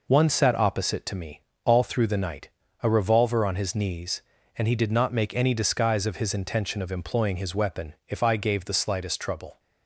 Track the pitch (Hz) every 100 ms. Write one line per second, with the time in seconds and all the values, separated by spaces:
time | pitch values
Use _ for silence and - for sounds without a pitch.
0 | - 139 160 - 135 - 107 98 - 101
1 | - 98 80 - _ _ - 120 123 -
2 | 110 104 92 73 - _ _ _ 117 110
3 | 98 113 120 117 101 92 98 110 101 85
4 | 87 - _ _ _ - 110 117 110 110
5 | 127 120 110 120 127 113 107 - 113 110
6 | 101 92 107 104 95 113 101 104 90 90
7 | - 120 107 90 95 101 101 - 78 -
8 | _ - 117 113 107 101 - - - 95
9 | 87 - - 82 80 - _ _